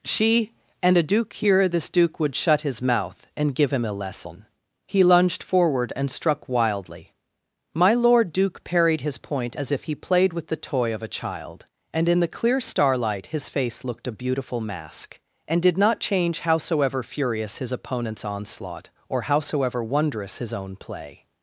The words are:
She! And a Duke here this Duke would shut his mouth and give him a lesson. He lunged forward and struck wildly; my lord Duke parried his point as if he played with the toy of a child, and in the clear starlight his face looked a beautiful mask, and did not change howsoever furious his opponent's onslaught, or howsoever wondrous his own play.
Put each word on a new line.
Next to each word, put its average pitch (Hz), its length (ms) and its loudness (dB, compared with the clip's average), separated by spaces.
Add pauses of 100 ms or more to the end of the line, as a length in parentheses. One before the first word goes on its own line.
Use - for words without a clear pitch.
She! 226 480 0 (300)
And 185 160 6
a 170 60 4
Duke 202 300 0
here 190 360 2
this 165 220 -2
Duke 170 280 2
would 147 160 0
shut 151 260 2
his 135 200 -4
mouth 113 540 -2
and 147 180 0
give 139 180 2
him 120 140 0
a 107 80 -2
lesson. 95 520 -10 (420)
He 190 160 4
lunged 180 400 6
forward 143 520 0
and 135 140 -2
struck - 400 -2
wildly; 101 640 -2 (640)
my 180 180 4
lord 233 400 4
Duke 190 300 0
parried 165 380 2
his 139 180 -6
point 123 360 -4
as 147 180 -4
if 127 120 -4
he 151 120 -4
played 180 360 2
with 165 140 -6
the - 160 -4
toy 120 320 0
of 107 80 -6
a 110 80 -8
child, 85 560 -8 (260)
and 165 140 0
in 175 140 4
the 170 80 2
clear 247 320 0
starlight 123 680 0
his 151 220 -6
face 127 340 -4
looked 123 240 -6
a 120 60 -4
beautiful 123 480 -4
mask, 90 580 -10 (300)
and 170 120 2
did 170 160 4
not 208 220 2
change 175 420 -2
howsoever 147 600 0
furious 113 560 -4
his 123 140 -4
opponent's 117 520 -4
onslaught, 101 680 -8 (180)
or 123 140 -2
howsoever 139 600 0
wondrous 120 560 -2
his 113 140 -4
own 95 240 -6
play. 78 480 -12 (180)